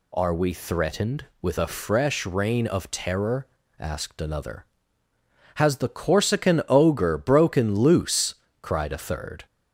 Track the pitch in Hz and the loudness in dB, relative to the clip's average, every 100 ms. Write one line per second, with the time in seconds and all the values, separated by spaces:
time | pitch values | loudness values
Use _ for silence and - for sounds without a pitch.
0 | _ - 90 85 92 85 - 85 78 - | _ -2 -2 0 -2 -4 -6 -2 -2 -2
1 | 107 143 - _ 90 - 82 - - 107 | -6 -6 -12 _ -4 -2 -4 -6 -2 0
2 | 143 - 98 90 101 120 113 95 - - | 0 -4 -4 -2 0 0 -2 -4 -6 -8
3 | - 95 104 131 - _ _ _ 78 76 | -4 -2 -2 -4 -6 _ _ _ -8 -8
4 | - - 80 76 62 - - _ _ _ | -10 -8 -6 -6 -8 -14 -20 _ _ _
5 | _ _ _ _ _ - 151 135 127 - | _ _ _ _ _ 0 0 2 -6 -4
6 | - 190 - 202 190 165 - 131 160 143 | 2 2 2 0 2 2 4 6 6 4
7 | 87 78 98 139 165 - 110 101 135 165 | 0 0 4 4 4 2 2 2 4 4
8 | - - - - _ _ - 82 73 71 | 2 -2 -4 -8 _ _ -6 -4 -4 -8
9 | - - - 80 - _ _ | -6 -8 -8 -16 -20 _ _